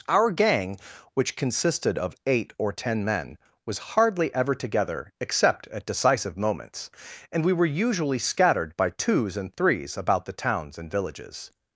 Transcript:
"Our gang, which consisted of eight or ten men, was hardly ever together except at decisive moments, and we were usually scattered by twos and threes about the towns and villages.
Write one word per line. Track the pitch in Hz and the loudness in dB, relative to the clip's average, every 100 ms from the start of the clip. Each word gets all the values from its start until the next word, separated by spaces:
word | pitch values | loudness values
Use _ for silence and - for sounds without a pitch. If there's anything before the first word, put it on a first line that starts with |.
| - | 4
"Our | 180 226 | 4 4
gang, | 165 214 131 92 98 - - - | 4 4 4 0 -6 -12 -20 -4
which | - 123 | -2 -2
consisted | - 135 - 170 - 113 90 | -2 -2 0 0 2 -2 0
of | 90 - | -4 -4
eight | - 127 - - | 0 0 0 -4
or | 104 | -4
ten | 98 120 110 | -2 -4 -2
men, | 101 98 65 - _ _ - | 0 -2 -4 -14 _ _ -8
was | 104 - | -8 -2
hardly | - 226 180 160 | 2 2 2 0
ever | 131 127 | 0 0
together | 135 117 107 92 80 - _ | -2 0 0 0 -4 -8 _
except | - - 175 - - | -4 4 2 2 -8
at | 107 | -10
decisive | - 101 127 135 98 | -6 2 2 2 -2
moments, | 85 107 85 55 - - - - - - | -2 0 -2 -8 -14 -16 -18 -18 -18 -6
and | 170 | 0
we | 165 | 0
were | 170 170 | 2 2
usually | 147 233 185 147 127 | 2 0 0 0 0
scattered | - - 180 104 80 | -2 4 4 4 -2
by | - 92 | 0 0
twos | - - 185 104 92 | 0 2 2 2 -4
and | 95 | -8
threes | - 180 101 71 - | 0 0 2 -4 -4
about | 92 95 | 2 0
the | - | 0
towns | - 127 98 76 76 | -4 -2 -2 -4 -10
and | 82 | -4
villages. | 101 90 69 50 - - _ _ | -4 -4 -8 -14 -16 -18 _ _